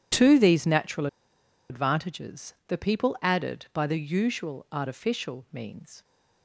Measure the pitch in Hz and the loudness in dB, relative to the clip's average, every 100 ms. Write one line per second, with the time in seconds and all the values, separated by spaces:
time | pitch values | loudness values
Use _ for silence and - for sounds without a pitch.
0 | _ - 254 285 202 165 165 156 - - | _ 4 8 8 8 6 4 0 0 -6
1 | 143 _ _ _ _ _ _ 120 135 151 | -6 _ _ _ _ _ _ -4 0 0
2 | 180 - - - - _ _ 175 196 214 | -4 -10 -12 -14 -18 _ _ -4 -2 0
3 | 254 - 185 180 127 123 - - 151 160 | -2 -2 -2 0 -2 -8 -8 -4 -2 -4
4 | 147 180 233 - 160 135 - 147 131 127 | -2 -2 -2 -4 -10 -12 -10 -8 -6 -4
5 | 220 240 - 127 - 135 110 - 156 - | -6 -4 -8 -12 -12 -12 -12 -14 -20 -20
6 | _ _ _ _ | _ _ _ _